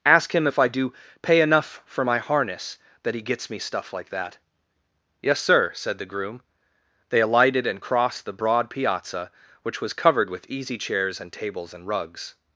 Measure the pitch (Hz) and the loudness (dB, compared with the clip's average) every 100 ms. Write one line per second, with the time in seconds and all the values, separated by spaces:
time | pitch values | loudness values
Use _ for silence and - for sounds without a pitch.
0 | 143 160 - 170 151 143 127 127 131 - | 6 4 4 0 2 2 2 2 -4 -6
1 | - _ - 165 156 156 - - _ - | -20 _ 2 4 6 4 2 -16 _ -4
2 | 127 120 - 147 113 90 - - _ _ | 0 0 0 0 0 -6 -12 -14 _ _
3 | 117 113 107 120 - 107 - 104 - 92 | -6 -4 -4 -6 -6 -10 -6 -8 -6 -10
4 | 85 95 90 - _ _ _ _ _ _ | -8 -8 -8 -12 _ _ _ _ _ _
5 | _ _ 135 143 - 170 87 - 113 98 | _ _ -2 0 4 2 2 -4 -8 -6
6 | 95 98 98 123 _ _ _ _ _ _ | -8 -6 -8 -10 _ _ _ _ _ _
7 | _ 117 110 117 131 127 120 98 - 123 | _ 2 4 6 6 4 -2 -6 -2 0
8 | 123 - - 98 110 117 117 135 123 92 | 0 -2 -12 -2 0 2 0 -2 -2 -2
9 | - 92 90 _ _ _ 113 - 110 - | -6 -10 -10 _ _ _ -8 -6 -8 2
10 | 170 131 98 90 - 135 131 113 - 101 | 2 4 -2 -4 -8 -10 -8 -8 -4 -2
11 | 95 92 87 - 107 95 87 87 90 104 | -2 -4 -12 -8 -8 -8 -12 -12 -4 -4
12 | 85 85 - _ _ | -4 -12 -18 _ _